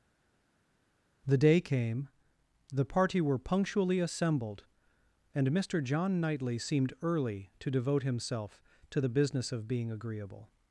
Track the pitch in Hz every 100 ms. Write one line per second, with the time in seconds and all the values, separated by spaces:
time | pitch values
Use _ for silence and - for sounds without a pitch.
0 | _ _ _ _ _ _ _ _ _ _
1 | _ _ 131 135 151 170 - 131 117 117
2 | 143 _ _ _ _ _ - 131 135 185
3 | 185 190 147 127 - 185 190 208 185 185
4 | 170 - 170 151 110 101 _ _ _ _
5 | _ _ _ 147 135 175 190 175 127 147
6 | 190 185 165 147 127 117 - 147 131 -
7 | 165 165 127 98 98 _ 147 131 123 143
8 | 127 120 - 117 104 - _ _ - 156
9 | 131 120 143 135 - 120 107 127 117 110
10 | 113 107 101 104 107 _ _